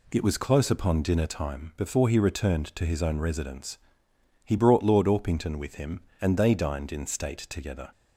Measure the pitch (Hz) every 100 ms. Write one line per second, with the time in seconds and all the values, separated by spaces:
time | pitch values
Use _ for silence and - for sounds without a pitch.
0 | - 117 104 - - 139 127 - 92 80
1 | 78 82 80 - 73 69 80 - 95 131
2 | 123 117 101 - 104 80 73 - 85 78
3 | 82 76 80 78 67 67 - - _ _
4 | _ _ _ _ _ 107 117 120 104 104
5 | 92 101 - 82 82 76 71 - 73 85
6 | _ _ 95 90 110 104 76 71 73 76
7 | 73 - 73 71 - - 69 65 67 _
8 | _